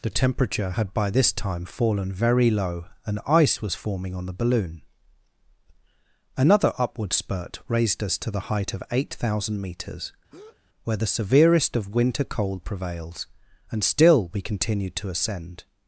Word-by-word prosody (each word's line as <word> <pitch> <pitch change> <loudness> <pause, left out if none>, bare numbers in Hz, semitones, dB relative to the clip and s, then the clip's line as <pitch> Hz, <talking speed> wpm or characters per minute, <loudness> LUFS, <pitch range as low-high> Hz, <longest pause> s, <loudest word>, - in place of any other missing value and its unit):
The 115 - -3
temperature 115 -3 0
had 95 +1 -3
by 105 -2 0
this 130 +4 +5
time 90 -4 -5
fallen 100 -3 -1
very 120 +4 +3
low, 90 -5 -2 0.2
and 105 -1 -3
ice 155 0 +5
was 105 -5 -2
forming 95 -3 -6
on 90 0 -7
the 90 0 -9
balloon. 105 - -1 1.5
Another 195 +11 +5
upward 115 -5 -3
spurt 90 -2 -2
raised 115 -3 +1
us 95 -5 0
to 115 - -5
the 100 -1 -5
height 105 -2 -2
of 95 - -6
eight 130 +3 -1
thousand 105 -2 -2
meters, 90 -2 -8 0.7
where 110 -2 -2
the 110 - -1
severest 135 - +4
of 105 0 -6
winter 125 +2 +1
cold 95 -5 -4
prevails; 85 -2 -7 0.5
and 105 -3 +1
still 150 - +6
we 100 - -3
continued 100 -2 -3
to 100 +1 -4
ascend. 90 -1 -4
105 Hz, 155 wpm, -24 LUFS, 95-120 Hz, 1.5 s, still